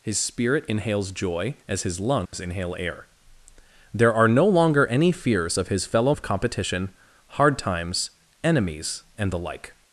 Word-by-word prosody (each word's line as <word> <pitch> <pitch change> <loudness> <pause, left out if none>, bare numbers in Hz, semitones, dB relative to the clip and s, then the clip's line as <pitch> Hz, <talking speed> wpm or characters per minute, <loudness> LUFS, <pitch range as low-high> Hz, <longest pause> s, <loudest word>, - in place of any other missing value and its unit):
His 110 -3 -3
spirit 130 - 0
inhales 105 -3 -2
joy 95 +7 -4
as 95 -2 -3
his 90 -2 -4
lungs 105 -3 -2
inhale 90 -1 -6
air. 85 -3 -7 0.9
There 115 0 +5
are 115 +1 +6
no 130 - +5
longer 165 -7 +5
any 155 +9 +4
fears 110 - 0
of 95 - -1
his 95 -2 -1
fellow 115 +9 +2
of 150 - 0
competition, 100 -3 -3 0.3
hard 140 -2 +3
times, 90 -2 -2 0.3
enemies, 100 - -1
and 100 -3 -2
the 90 - -3
like. 85 +1 -10
100 Hz, 155 wpm, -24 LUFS, 90-130 Hz, 0.9 s, are